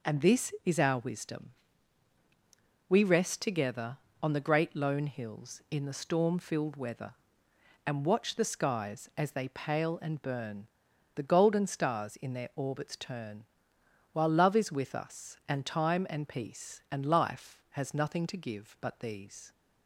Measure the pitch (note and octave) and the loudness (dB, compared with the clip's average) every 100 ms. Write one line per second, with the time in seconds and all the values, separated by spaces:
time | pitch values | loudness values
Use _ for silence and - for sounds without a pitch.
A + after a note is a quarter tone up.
0 | - D3 E3+ B3 - G#4 - E3+ C#3 B2+ | 0 4 4 4 0 -4 0 4 4 2
1 | B2 G#2+ - A#2 - _ _ _ _ _ | -4 -8 -10 -12 -14 _ _ _ _ _
2 | _ _ _ _ _ _ _ _ _ F#3+ | _ _ _ _ _ _ _ _ _ 6
3 | G#3 E3+ F#3 - - E3+ C3 A#2+ A#2 C3+ | 8 6 4 -2 -2 0 -2 -2 -8 -10
4 | _ _ D#3 D3 C#3 D3+ E3 D3 C#3+ C#3+ | _ _ 0 0 4 4 4 0 0 0
5 | D3 C3+ A2+ G#2 A#2+ - _ D3+ C#3 C3+ | -2 -6 -8 -10 -14 -18 _ -4 -4 -8
6 | - E3 E3 F3 - D#3 D3+ C#3 A#2+ A#2 | -2 0 2 0 -2 -2 -2 -4 -8 -8
7 | G2+ - _ _ _ _ _ _ - C#3+ | -10 -12 _ _ _ _ _ _ -4 0
8 | D3 A3+ - - G#3+ - D3 A#2 G2+ G#2 | 2 2 0 -2 -2 0 0 0 -4 -8
9 | - - D3 - C3 - - D3+ E3 E3 | -10 -4 -4 -4 -6 -6 -2 0 0 -4
10 | D#3 D3+ C3 B2 A2 G2+ G2 _ _ _ | -6 -4 -4 -4 -6 -8 -14 _ _ _
11 | _ - C#3 F3 G#3 G#3 G3 - C#3+ A2 | _ -10 4 8 8 6 -2 0 0 0
12 | G#2 - C3+ B2 B2 - C3+ A#2+ - - | -6 -8 -8 -6 -8 -6 -6 -6 -10 -12
13 | - B2 A2 G#2 A2 _ _ _ _ _ | -10 -10 -10 -14 -18 _ _ _ _ _
14 | _ D#3+ D#3+ D#3+ F#3 A3 G3+ C#3 B2+ A2+ | _ 0 2 6 6 6 0 -4 -4 -6
15 | - - - - - C#3+ C3+ E3 D#3+ F3+ | -10 -14 -18 -16 -4 -4 -2 0 2 0
16 | F#3+ D3+ D3+ C3+ A2 - - - _ C#3 | -2 -6 -6 -6 -8 -10 -16 -16 _ -4
17 | C#3 E3 C3+ B2+ - - _ - C3 D3 | 2 4 2 -2 -16 -20 _ -6 -4 -2
18 | D3+ F3 E3+ F#3+ C3+ G#2 G#2+ - B2 - | -2 -2 -4 -4 -6 -8 -10 -8 -8 -6
19 | A#2 G2+ G2 - - _ _ _ | -8 -8 -12 -18 -20 _ _ _